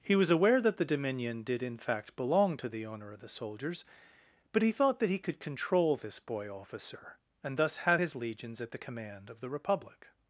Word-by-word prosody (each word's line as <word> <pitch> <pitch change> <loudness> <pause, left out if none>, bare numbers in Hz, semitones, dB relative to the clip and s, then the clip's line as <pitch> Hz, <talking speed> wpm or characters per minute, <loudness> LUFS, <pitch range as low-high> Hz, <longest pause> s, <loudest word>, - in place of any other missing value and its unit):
He 200 - +4
was 190 -3 +5
aware 205 +10 +7
that 220 -4 +3
the 175 - +1
dominion 130 -7 -2
did 125 +1 -2
in 120 -2 -5
fact 110 -2 -4
belong 170 +7 +3
to 125 - -6
the 110 0 -7
owner 105 -2 -12
of 105 - -17
the - - -16
soldiers, 135 +11 -6 0.7
but 220 - +3
he 225 0 +5
thought 265 +1 +3
that 220 -4 +3
he 190 - +1
could 170 -4 -6
control 155 +1 +2
this 110 -4 -9
boy 105 -3 -7
officer, 100 0 -12 0.3
and 140 0 -6
thus 155 0 +2
have 175 0 +5
his 170 -5 -1
legions 115 -1 -7
at 115 - -8
the - - -8
command 105 -4 -11
of 115 -1 -16
the 125 0 -8
Republic. 165 +8 -3
135 Hz, 215 wpm, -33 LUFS, 115-175 Hz, 0.7 s, aware